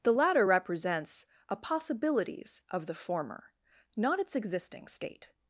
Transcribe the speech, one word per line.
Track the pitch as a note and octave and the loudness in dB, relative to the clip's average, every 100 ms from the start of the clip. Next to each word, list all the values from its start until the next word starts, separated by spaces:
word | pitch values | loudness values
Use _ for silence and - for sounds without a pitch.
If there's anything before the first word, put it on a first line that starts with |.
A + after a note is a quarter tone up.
The | A#3 | 4
latter | A#3 E4 E4 | 6 6 6
represents | G3 F#3 F#3 E3+ F3+ E3+ D3+ - - _ - | 6 6 2 -2 0 -2 -2 -10 -10 _ -8
a | G3+ | -8
possibilities | - D#4+ - A3+ D4+ C4+ F3 - - - _ | -2 -2 -2 0 2 2 0 -6 -10 -12 _
of | F3+ D#3 | -6 -6
the | |
former; | D#3+ - F3 C3+ - - _ _ _ _ - | -8 -4 -4 -4 -10 -16 _ _ _ _ -2
not | A#3+ F#4 | 0 0
its | F#4+ C#4 | -2 -4
existing | G#3 F3+ - - - | -2 -4 -4 -12 -12
state. | - - - - _ | -10 -10 -12 -20 _